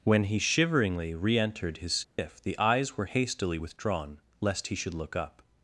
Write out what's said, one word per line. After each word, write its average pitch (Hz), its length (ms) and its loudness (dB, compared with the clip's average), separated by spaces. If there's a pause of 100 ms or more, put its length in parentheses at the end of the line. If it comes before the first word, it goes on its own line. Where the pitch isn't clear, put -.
When 107 200 6
he 104 160 0
shiveringly 101 720 2
re 101 240 2
entered 107 400 -2
his 87 160 -4
skiff - 480 -6
the 92 160 -4
eyes 123 400 2
were 104 80 -2
hastily 98 560 -2
withdrawn 80 640 -4 (220)
lest 101 260 0
he 101 80 -2
should 90 200 -4
look 78 200 -6
up. 80 260 -6 (220)